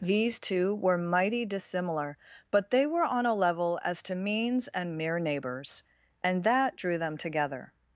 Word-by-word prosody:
These 215 +5 +3
two 190 0 +1
were 185 -4 +2
mighty 185 +7 +1
dissimilar, 180 -7 -2 0.3
but 205 -1 +2
they 265 +3 +5
were 335 +2 +1
on 245 -6 +1
a 230 - +3
level 175 -2 +1
as 175 -1 -1
to 185 - -4
means 225 +6 +1
and 175 -3 -4
mere 160 +2 -1
neighbors, 140 -4 -3 0.4
and 180 0 +1
that 255 +5 +3
drew 175 -2 -2
them 160 -2 -4
together. 150 -5 -3
180 Hz, 165 wpm, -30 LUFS, 165-215 Hz, 0.4 s, they